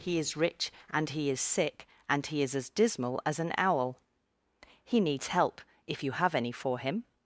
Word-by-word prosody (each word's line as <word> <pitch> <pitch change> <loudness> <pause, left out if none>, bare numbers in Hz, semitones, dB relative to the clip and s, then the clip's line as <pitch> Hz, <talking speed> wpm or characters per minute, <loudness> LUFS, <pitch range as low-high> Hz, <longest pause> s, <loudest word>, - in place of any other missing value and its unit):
He 175 -3 -1
is 155 -1 0
rich 165 +3 0 0.2
and 150 0 0
he 145 -1 -1
is 130 -2 0
sick, - - +1 0.2
and 145 -1 +2
he 150 -2 -1
is 140 -1 0
as 130 -2 -3
dismal 130 - +2
as 155 +1 0
an 165 0 -2
owl. 130 -9 +2 0.8
He 240 - +3
needs 145 - +1
help, - - +2 0.2
if - - -5
you 135 -2 -2
have 180 +5 +3
any 120 -4 0
for 125 0 -3
him. 175 - -2
145 Hz, 200 wpm, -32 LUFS, 130-170 Hz, 0.8 s, He